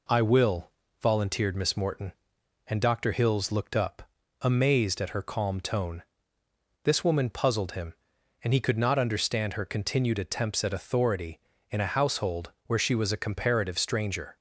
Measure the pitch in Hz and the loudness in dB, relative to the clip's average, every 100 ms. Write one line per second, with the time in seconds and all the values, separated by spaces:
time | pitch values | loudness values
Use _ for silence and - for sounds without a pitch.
0 | - 120 110 127 117 87 - _ _ _ | 2 2 6 6 6 0 -6 _ _ _
1 | 117 110 101 - 101 95 92 - 98 - | 2 2 0 0 -2 0 -2 -2 -2 -4
2 | 95 - _ _ _ _ - 110 120 117 | -10 -12 _ _ _ _ -6 0 2 2
3 | 120 101 117 107 - 104 - 113 92 - | -2 2 2 2 0 -2 0 -2 -2 -6
4 | - _ _ _ 127 123 135 135 104 - | -20 _ _ _ 0 2 2 2 0 -2
5 | 95 101 - - 101 95 - 107 90 85 | -4 -6 -6 -4 -2 -4 -4 -4 -4 -8
6 | - _ _ _ _ _ _ _ - 151 | -14 _ _ _ _ _ _ _ 0 2
7 | 175 151 123 - 135 107 92 95 85 - | 2 2 0 2 2 2 -4 -6 -10 -12
8 | _ _ _ _ 120 127 - 110 120 139 | _ _ _ _ 0 2 2 2 2 2
9 | 120 107 - 113 107 110 98 107 - 135 | 2 0 0 0 -2 -4 -4 -4 -2 0
10 | 123 107 92 - 110 - 101 92 - 123 | 0 0 -4 -4 -2 -2 -2 -4 -2 0
11 | 123 95 82 - _ _ _ 107 95 135 | 2 0 -6 -10 _ _ _ -4 -2 0
12 | 143 - 98 85 85 _ - 117 - 120 | 0 0 -2 -4 -8 _ -2 -2 2 0
13 | 104 107 - 98 123 117 92 87 - 113 | 0 -2 -4 -2 0 0 0 -4 -2 -2
14 | 104 92 71 - | -2 -6 -10 -14